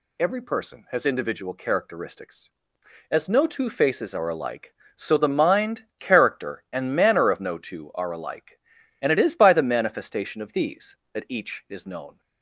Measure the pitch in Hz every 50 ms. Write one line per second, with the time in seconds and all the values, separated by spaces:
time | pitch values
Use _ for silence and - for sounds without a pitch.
0 | _ _ _ - 165 180 233 247 254 - 147 101 - - 131 120 _ _ - 123
1 | - 143 131 123 113 113 107 - 98 92 90 - - 120 104 92 - - 85 82
2 | 85 - - - - _ - - - _ _ _ _ _ _ _ _ _ - -
3 | _ _ 147 160 - - 208 254 320 320 - - 262 233 - - 156 135 127 -
4 | 117 98 - 87 82 85 82 80 73 60 60 - - - _ _ _ _ _ -
5 | - - 160 147 147 143 139 143 156 170 190 208 214 214 226 - _ _ _ _
6 | - - 190 170 135 113 - _ - 73 71 - _ _ - 131 131 127 135 160
7 | 190 220 214 180 127 104 92 85 95 92 87 82 - - 95 80 76 76 - -
8 | 90 87 85 82 78 69 71 - _ - _ _ _ _ _ _ _ _ _ _
9 | 135 143 156 175 285 330 - _ 220 190 175 160 139 123 120 117 110 110 - 110
10 | - - - 110 98 - - 110 107 104 _ 190 156 101 - - - - - _
11 | _ _ _ 107 - _ 131 113 101 - - - _ _ 101 92 - 95 90 82
12 | 73 71 - _ _ _ _ _